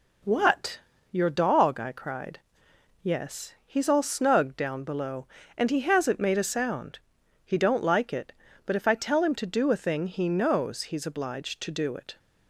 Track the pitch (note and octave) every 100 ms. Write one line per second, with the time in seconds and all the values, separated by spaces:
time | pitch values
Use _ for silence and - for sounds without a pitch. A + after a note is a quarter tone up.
0 | _ _ - B3 F#4+ - - - _ _
1 | _ F#3 F3 D3 E3+ D4+ E3+ C3 A#2+ B2+
2 | D3+ C3 - - _ _ _ _ _ _
3 | F#3 D#3+ C#3+ - - _ _ C#4 C#4 D4
4 | C#4 - C4+ B3 C3+ - C#3 C3+ C#3 C#3+
5 | C3+ C3+ - - - - A#3+ C#4 C4+ F#4+
6 | D4 G3+ G3+ F#3+ F#3+ A#3+ B3 D3 - -
7 | _ _ _ _ _ F#3 F#3+ B3+ E3 F3+
8 | A#3+ C3 - _ - - - G3 A3 A3+
9 | - D4 E4+ C#4 F#3+ A3 C#4+ G#3+ - D#3
10 | F3+ F#3 F3 F3 A#3+ F#3+ A#2+ - - D#3
11 | D#3 D3 C3 B2+ - - - D#3 D3 A#2+
12 | - - _ _